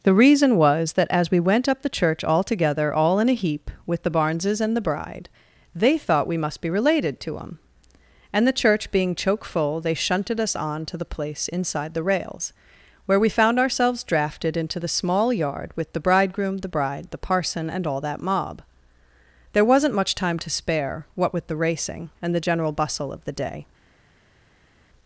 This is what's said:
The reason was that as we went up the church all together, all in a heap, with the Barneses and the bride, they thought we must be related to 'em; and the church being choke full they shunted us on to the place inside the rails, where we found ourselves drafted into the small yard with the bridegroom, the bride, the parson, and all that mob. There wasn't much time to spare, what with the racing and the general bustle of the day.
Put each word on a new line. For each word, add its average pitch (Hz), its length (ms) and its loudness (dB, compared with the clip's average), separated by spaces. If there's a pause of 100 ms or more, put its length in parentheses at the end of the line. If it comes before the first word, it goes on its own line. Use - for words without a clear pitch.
The 190 100 6
reason 262 440 6
was 160 360 4
that - 180 2
as 175 180 2
we 180 100 4
went 202 300 2
up 269 140 -2
the 277 60 -2
church 160 340 0
all 165 200 2
together, 151 480 0
all 165 280 2
in 226 100 2
a 262 60 4
heap, 175 340 -4 (160)
with 170 180 -2
the 165 80 0
Barneses 165 480 0
and 220 160 0
the 233 60 -2
bride, 151 480 -6 (460)
they 240 220 4
thought 156 300 2
we 170 100 -2
must 156 220 -4
be 165 120 -4
related 214 480 0
to - 180 -8
'em; - 220 -14 (760)
and 220 140 2
the 262 60 2
church 214 360 2
being 185 240 0
choke 202 320 -2
full 156 340 -2
they 165 140 -2
shunted 196 460 -2
us 220 160 -2
on 156 320 -6
to - 100 -10
the 165 80 -4
place - 440 -8
inside 160 440 -4
the 160 80 -2
rails, - 500 -2 (540)
where 196 140 4
we 220 100 4
found 226 300 4
ourselves 247 440 0
drafted 156 540 -2
into 165 220 -4
the 165 80 -6
small 190 440 0
yard 160 440 -4
with - 180 -6
the 165 60 -4
bridegroom, 190 600 0
the 190 60 -8
bride, 147 440 -4
the - 60 -10
parson, 175 520 -2
and 180 160 -4
all 139 160 -4
that 147 220 -6
mob. 185 400 -4 (920)
There 208 120 6
wasn't 269 280 4
much 196 220 -2
time 175 240 -2
to - 100 -10
spare, 151 640 -4
what 180 180 0
with 170 140 -4
the 156 120 -6
racing 165 520 -4 (140)
and 170 100 -2
the 170 80 0
general 165 300 0
bustle 151 420 -4
of - 120 -14
the 151 80 -6
day. - 340 -8 (1400)